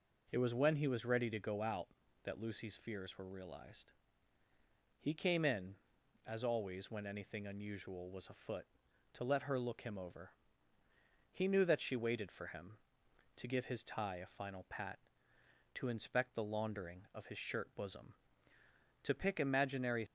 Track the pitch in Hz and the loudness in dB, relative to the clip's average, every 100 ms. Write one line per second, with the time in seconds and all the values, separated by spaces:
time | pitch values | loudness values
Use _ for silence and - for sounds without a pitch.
0 | _ _ _ 123 123 120 147 151 147 120 | _ _ _ 2 2 6 4 6 2 2
1 | 117 123 120 107 107 104 110 98 - _ | 4 4 4 0 0 0 0 -2 -4 _
2 | _ _ - 69 113 107 110 - - 101 | _ _ -8 -4 -4 -4 -8 -8 -6 -6
3 | 92 - 95 95 90 73 62 - - _ | -6 -8 -10 -8 -8 -10 -10 -12 -12 _
4 | _ _ _ _ _ _ _ _ _ _ | _ _ _ _ _ _ _ _ _ _
5 | 143 160 185 170 156 107 92 98 _ _ | -2 2 4 6 4 2 -2 -12 _ _
6 | _ _ - 113 120 117 98 92 - 110 | _ _ -6 -2 2 2 0 -4 -4 -4
7 | 101 104 98 107 101 101 104 101 98 92 | -4 -6 -6 -6 -6 -6 -4 -6 -6 -8
8 | 90 95 - 107 - 98 - _ _ _ | -6 -8 -10 -10 -6 -6 -6 _ _ _
9 | _ - 127 139 131 131 120 113 120 101 | _ -6 0 0 2 0 0 -4 -6 -4
10 | 90 80 92 _ _ _ _ _ _ _ | -6 -10 -14 _ _ _ _ _ _ _
11 | _ _ _ - 190 196 175 151 - 123 | _ _ _ 0 4 6 8 6 4 2
12 | 117 117 98 - 87 80 90 110 _ _ | 2 2 -2 -6 -8 -8 -12 -18 _ _
13 | _ - _ - 123 127 - 123 - - | _ -20 _ -8 0 0 0 -4 -2 -2
14 | 104 90 92 - 101 95 - - 98 - | 0 -2 -8 -6 -6 -6 -8 -6 -6 -6
15 | _ _ _ - - - _ - 127 113 | _ _ _ -20 -20 -20 _ -4 -2 0
16 | - 127 127 - 107 107 110 104 87 90 | 4 4 4 -2 0 0 0 -2 -6 -10
17 | 104 110 - 104 - 117 - - 101 76 | -12 -12 -8 -6 -2 -2 -4 -4 -4 -6
18 | - - _ _ - - - _ _ _ | -14 -20 _ _ -20 -20 -20 _ _ _
19 | - 139 190 185 139 135 139 135 123 117 | 0 2 2 2 4 4 4 2 0 0
20 | 107 | 0